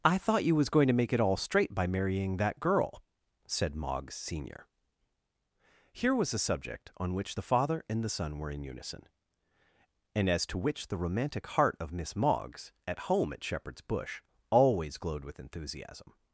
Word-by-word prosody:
"I 160 +4 +7
thought 220 +2 +2
you 165 - +5
was 150 -2 +4
going 150 -3 +6
to 125 -1 +5
make 120 +1 +2
it 120 - +4
all 95 -4 +4
straight 200 0 +2
by 90 - +1
marrying 95 +1 -1
that 105 +1 0
girl," - - +1 0.4
said 70 - -1
Moggs 70 -3 -5
senior. 75 -6 -8 1.3
Here 255 +2 +2
was 215 - +1
a 110 - -1
subject - - -2
on 90 0 -3
which 95 +1 -4
the - - -5
father 140 +6 +2
and 110 +1 -1
the 110 - -2
son 75 -5 -5
were 75 -1 -6
in 70 0 -8
unison; 65 -2 -11 1.1
and 100 -3 +3
as 85 -1 +3
to - - -6
which 150 +11 -2
the 100 - -4
romantic 95 +11 -3
heart - - +4
of - - -8
Miss 85 -4 -6
Moggs, - - 0 0.2
at - - -6
home - - +2
at - - -15
Shepherd's - - -6
Bush, - - -5 0.3
always 95 - +5
glowed 75 -6 -6
with 70 - -13
enthusiasm. 75 -5 -11
95 Hz, 185 wpm, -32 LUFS, 80-130 Hz, 1.3 s, I